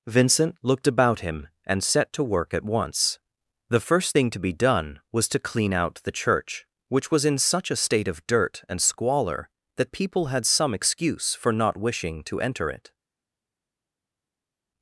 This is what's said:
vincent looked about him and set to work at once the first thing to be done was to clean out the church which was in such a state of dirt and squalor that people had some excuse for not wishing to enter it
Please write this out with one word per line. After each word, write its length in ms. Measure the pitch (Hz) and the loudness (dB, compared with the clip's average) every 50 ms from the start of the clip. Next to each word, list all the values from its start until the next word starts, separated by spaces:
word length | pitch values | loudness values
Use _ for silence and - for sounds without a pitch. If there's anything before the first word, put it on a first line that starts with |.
| _ | _
vincent 480 | 120 107 123 127 127 - - 160 165 - _ - | 2 4 4 6 6 4 4 2 0 -2 _ 0
looked 240 | 120 131 - - | 0 0 2 2
about 320 | 147 120 107 127 120 110 - | 2 4 4 4 4 2 0
him 280 | - 85 80 78 73 - _ _ _ | -2 -6 -6 -6 -8 -12 _ _ _
and 180 | - 95 98 - | -2 -2 0 0
set 280 | - - 147 131 _ - | 2 2 2 0 _ -2
to 100 | - 147 | -4 -2
work 300 | 117 101 87 80 _ - | 0 0 0 0 _ -4
at 100 | 85 95 | -4 -2
once 560 | 104 110 113 85 71 - - - - - _ _ _ _ _ _ _ _ _ _ _ | 0 -2 -2 -2 -2 -2 -2 -2 -2 -2 _ _ _ _ _ _ _ _ _ _ _
the 100 | 120 117 | 0 0
first 360 | - - 165 180 180 - - | 2 4 2 2 2 2 2
thing 180 | 147 131 117 | 2 2 2
to 80 | - 101 | -2 -2
be 140 | 85 92 82 | -4 -4 0
done 480 | - 113 131 123 90 78 76 71 - _ _ | 2 2 2 2 2 -2 -4 -12 -16 _ _
was 160 | - 117 107 - | -2 -2 0 0
to 100 | - - | -2 -4
clean 340 | - - - 120 107 101 95 | -4 -2 -2 0 0 2 2
out 280 | 90 87 82 - - _ | 2 0 0 -4 -6 _
the 80 | - | -8
church 540 | - - - 123 101 71 - - - - - _ _ _ _ | -8 -2 0 2 2 2 0 -6 -14 -14 -16 _ _ _ _
which 240 | _ 120 135 - - | _ -2 -2 0 2
was 140 | 165 151 135 | 0 2 2
in 120 | 151 143 | 0 0
such 320 | 135 - - - 180 - - | 0 0 0 0 -2 -2 -4
a 60 | 139 | -4
state 320 | - - - 131 110 101 | -4 0 0 0 0 0
of 180 | 92 82 - _ | -2 -6 -6 _
dirt 380 | - 117 117 95 - - - - - | 0 2 2 2 0 -4 -12 -12 -10
and 120 | 92 90 | -4 -2
squalor 680 | - - - - 110 123 139 147 120 87 76 - 76 _ _ _ _ _ _ | -2 -2 -2 0 -2 0 0 0 0 -2 -4 -6 -8 _ _ _ _ _ _
that 140 | - 165 _ | -4 -4 _
people 360 | - - 190 196 - 185 170 | -2 -6 -6 -2 0 -2 -2
had 180 | 131 131 131 110 | 0 -2 0 0
some 280 | - - - 160 139 104 | 2 2 2 2 0 0
excuse 600 | 92 - - - - 170 156 - - - - - | 0 0 -2 -2 0 -2 -2 -2 -2 -4 -6 -6
for 180 | - - 120 110 | 0 0 0 2
not 240 | 110 113 104 - | 2 0 0 0
wishing 460 | 98 104 120 117 - - 85 80 78 76 | -2 -4 -4 -4 -4 -6 -6 -8 -8 -10
to 180 | - 101 - | -8 -4 -4
enter 280 | - 123 127 - 85 73 | -4 -4 -2 -4 -4 -6
it 220 | 65 - _ - _ _ _ _ _ _ _ _ _ _ _ _ _ _ _ _ _ _ _ _ _ _ _ _ _ _ _ _ _ _ _ _ _ _ _ _ _ _ | -6 -8 _ -20 _ _ _ _ _ _ _ _ _ _ _ _ _ _ _ _ _ _ _ _ _ _ _ _ _ _ _ _ _ _ _ _ _ _ _ _ _ _